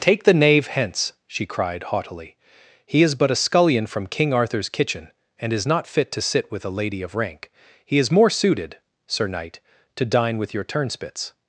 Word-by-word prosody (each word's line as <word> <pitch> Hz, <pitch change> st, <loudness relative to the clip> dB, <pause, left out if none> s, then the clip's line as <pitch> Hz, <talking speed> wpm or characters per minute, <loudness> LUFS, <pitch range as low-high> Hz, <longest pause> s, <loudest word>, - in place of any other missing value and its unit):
'Take 190 Hz, +4 st, +4 dB
the 205 Hz, -, +8 dB
knave 150 Hz, -3 st, +6 dB
hence!' -, -, -2 dB
she -, -, -5 dB
cried 85 Hz, 0 st, -5 dB
haughtily. 85 Hz, -3 st, -7 dB, 0.5 s
'He 150 Hz, +4 st, +5 dB
is 165 Hz, -3 st, +3 dB
but 140 Hz, +1 st, +2 dB
a 130 Hz, -, +1 dB
scullion 155 Hz, -8 st, +4 dB
from 105 Hz, -3 st, -7 dB
King 150 Hz, +6 st, 0 dB
Arthur's 120 Hz, -4 st, 0 dB
kitchen, -, -, -3 dB, 0.3 s
and 115 Hz, 0 st, -5 dB
is 110 Hz, -4 st, -1 dB
not -, -, +1 dB
fit -, -, -1 dB
to -, -, -5 dB
sit -, -, 0 dB
with -, -, -9 dB
a 95 Hz, -, -6 dB
lady 100 Hz, 0 st, -5 dB
of 90 Hz, +3 st, -10 dB
rank. 100 Hz, -10 st, -5 dB, 0.3 s
He 145 Hz, -, 0 dB
is 140 Hz, -1 st, +3 dB
more 215 Hz, +6 st, +7 dB
suited, 195 Hz, -5 st, 0 dB, 0.3 s
sir -, -, -1 dB
knight, 85 Hz, -3 st, -9 dB, 0.4 s
to 130 Hz, -, -1 dB
dine 115 Hz, -1 st, +1 dB
with 105 Hz, 0 st, -6 dB
your 100 Hz, -3 st, -4 dB
turnspits.' 145 Hz, -6 st, -5 dB
115 Hz, 200 wpm, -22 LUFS, 100-150 Hz, 0.5 s, the